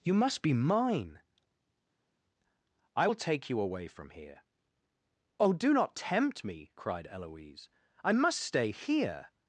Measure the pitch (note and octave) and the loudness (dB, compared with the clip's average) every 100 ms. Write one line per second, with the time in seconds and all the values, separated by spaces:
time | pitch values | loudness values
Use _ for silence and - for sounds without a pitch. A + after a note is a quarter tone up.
0 | E3+ G3 B3+ - D#3+ B2 C#3 G#3+ B3+ F3+ | 2 2 2 0 0 2 4 2 2 0
1 | F2 D2 _ _ _ _ _ _ _ _ | -4 -12 _ _ _ _ _ _ _ _
2 | _ _ _ _ _ _ _ _ _ - | _ _ _ _ _ _ _ _ _ 0
3 | F#3 A3+ - D3+ - A#2 G2 F#2 F2 - | 2 0 -2 -2 0 -2 -2 -4 -8 -14
4 | C#2+ D#2+ D2 C#2 _ _ _ _ _ _ | -16 -16 -18 -18 _ _ _ _ _ _
5 | _ _ _ - G3+ F3+ C4 C#4+ G3+ - | _ _ _ 4 4 6 4 4 2 -2
6 | - F#3 C#4+ - G2+ E2 D2+ - G#2+ F2 | -2 0 0 -2 -8 -10 -14 -8 -6 -6
7 | D#2 F#2+ E2+ D#2+ D2+ C#2+ - _ _ _ | -8 -10 -10 -12 -16 -20 -20 _ _ _
8 | F#3 A3 E4+ - - C#3+ A2 - - D4+ | 0 2 2 0 -2 0 0 -2 -2 0
9 | C3 D2+ - _ | 0 -6 -14 _